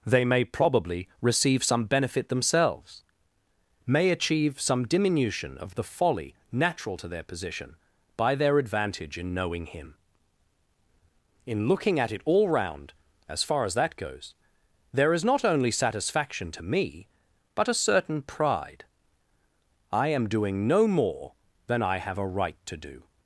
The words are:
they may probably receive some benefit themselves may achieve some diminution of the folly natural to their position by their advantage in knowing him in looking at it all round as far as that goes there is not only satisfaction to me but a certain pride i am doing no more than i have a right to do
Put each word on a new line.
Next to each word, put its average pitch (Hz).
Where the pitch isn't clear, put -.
they 123
may 123
probably 92
receive 123
some 117
benefit 135
themselves 127
may 156
achieve 156
some 123
diminution 139
of -
the 113
folly 117
natural 131
to -
their 85
position 85
by 120
their 143
advantage 104
in 90
knowing 85
him 71
in 110
looking 185
at 113
it 104
all 190
round 85
as -
far 147
as 95
that -
goes -
there 143
is 170
not 254
only 143
satisfaction 110
to -
me 95
but 214
a 247
certain 180
pride 113
i 127
am 127
doing 101
no 202
more 92
than 120
i 95
have 90
a 98
right 92
to 87
do 71